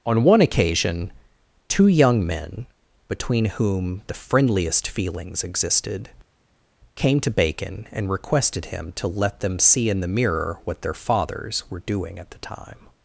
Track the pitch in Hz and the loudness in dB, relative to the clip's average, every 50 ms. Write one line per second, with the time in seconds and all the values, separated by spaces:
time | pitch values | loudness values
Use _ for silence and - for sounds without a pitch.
0 | _ 117 113 113 117 165 214 233 180 - - - 92 85 82 - - - 85 85 | _ 2 2 4 6 6 8 8 6 4 4 2 2 2 0 0 -2 -2 -2 -4
1 | 87 - - - _ _ _ _ _ _ _ _ _ _ - - 196 202 180 156 | -6 -8 -10 -18 _ _ _ _ _ _ _ _ _ _ 4 4 6 6 8 6
2 | 139 123 123 113 90 82 82 78 76 80 - - 123 - _ _ _ _ _ _ | 6 6 6 4 2 0 -2 -4 -6 -10 -10 -12 -12 -14 _ _ _ _ _ _
3 | _ _ 104 - - - 123 117 110 104 - - 117 104 95 95 92 90 92 101 | _ _ -8 -6 -2 -2 0 2 0 0 0 0 0 0 0 0 -2 -4 -4 -6
4 | - - - - - - - 131 139 123 104 95 85 80 - - - - - - | -8 -12 -12 -12 -6 0 2 4 4 4 2 2 0 0 -2 -2 -4 -4 -6 -4
5 | 95 90 87 85 85 92 87 - - 90 90 - - 87 - - - 107 104 95 | -4 -4 -4 -6 -10 -8 -8 -8 -8 -6 -4 -4 -2 0 0 -2 -2 -4 -8 -8
6 | 113 - - - - _ _ _ _ _ _ _ _ _ _ _ - _ _ - | -10 -14 -18 -20 -20 _ _ _ _ _ _ _ _ _ _ _ -20 _ _ 0
7 | - 131 139 147 - 117 110 - 87 80 78 - - 87 90 98 110 - - - | 2 2 2 2 0 0 2 2 2 2 0 -4 -8 -8 -8 -12 -14 -10 -6 -6
8 | 104 92 95 92 - - 151 139 135 - - 92 78 - 90 85 82 82 - - | -4 -2 -4 -4 -2 0 0 0 0 0 -4 -6 -8 -8 -10 -8 -8 -10 -8 -4
9 | - 92 87 104 101 101 - - - 95 92 90 - - - 131 117 110 101 95 | -4 -4 0 0 -2 -2 -2 -4 -4 -4 -2 2 4 4 4 4 2 0 0 0
10 | 90 90 92 117 127 104 82 80 80 85 85 - - - 85 - - 87 - - | -2 0 0 0 0 0 0 -2 -2 -4 -6 -6 -6 -8 -8 -4 -6 -6 -6 -6
11 | - - 117 104 85 - - - - - - - - - 95 90 - - 104 98 | -2 0 0 0 0 -2 -6 -10 -8 -6 -8 -8 -8 -8 -12 -10 -4 -4 -4 -4
12 | 87 87 90 90 87 - - - - - - - - - - - - 62 _ _ | -4 -6 -10 -14 -14 -16 -16 -16 -14 -14 -12 -14 -14 -18 -20 -20 -20 -20 _ _